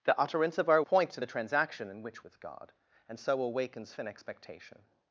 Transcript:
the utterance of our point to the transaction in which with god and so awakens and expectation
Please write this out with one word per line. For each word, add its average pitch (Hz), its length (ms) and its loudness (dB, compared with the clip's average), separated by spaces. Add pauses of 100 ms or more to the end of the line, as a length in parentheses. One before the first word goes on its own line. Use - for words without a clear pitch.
the - 160 4
utterance 160 380 2
of 165 120 2
our 160 120 8
point 180 300 4
to - 100 -10
the 131 80 -2
transaction 120 640 -2
in 104 120 -12
which - 220 -12
with - 200 -20
god - 320 -14 (360)
and 113 100 -12
so 135 220 0
awakens 123 580 -4
and 117 80 -8
expectation - 720 -14 (320)